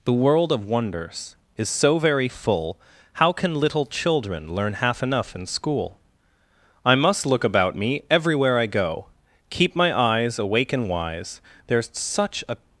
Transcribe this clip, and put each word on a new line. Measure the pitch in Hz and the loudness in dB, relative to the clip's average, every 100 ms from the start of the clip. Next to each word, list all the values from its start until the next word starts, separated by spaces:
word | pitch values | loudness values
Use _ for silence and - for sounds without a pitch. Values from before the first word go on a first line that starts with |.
the | - | 0
world | 123 135 156 170 | 2 4 4 2
of | 131 | -2
wonders | 101 117 113 85 82 - - _ _ - | 0 -2 -2 -6 -8 -12 -16 _ _ -6
Is | - | -4
so | - 147 160 | 2 2 4
very | 156 143 127 | 2 2 -2
full, | - - 92 80 - _ _ _ | -2 0 0 -2 -10 _ _ _
How | - 165 | 0 0
can | 180 185 | 2 -2
little | 151 147 156 | 0 0 0
children | 135 - 175 156 101 82 78 | -4 -2 0 0 -2 -6 -4
learn | 90 104 | -2 -2
Half | 98 123 120 | 0 -2 0
enough | 127 131 - | -2 -2 -2
in | - | -10
school? | 92 - 156 135 90 - _ _ _ _ _ _ _ _ | -8 -6 -4 -2 -4 -10 _ _ _ _ _ _ _ _
I | 123 | 2
must | 131 165 202 | 4 4 2
look | 139 127 | 0 2
about | 110 98 92 | 2 4 2
me | 73 107 143 _ | 0 -2 -4 _
Everywhere | 165 165 147 135 123 | 0 2 2 2 2
I | |
go, | 113 104 87 80 - _ _ _ _ | 0 0 -2 -4 -10 _ _ _ _
Keep | - 180 | 0 0
my | 170 175 | 2 2
eyes | 110 117 113 120 117 | 2 2 2 0 -2
awake | 101 110 131 | 0 0 0
and | 135 107 | -2 -2
wise, | 87 82 82 90 - - - - | -2 -4 -6 -10 -16 -20 -20 -2
There's | 120 117 | -2 -2
such | - - - 202 - - | -10 -6 -2 -2 -4 -10
a | 117 _ _ | -12 _ _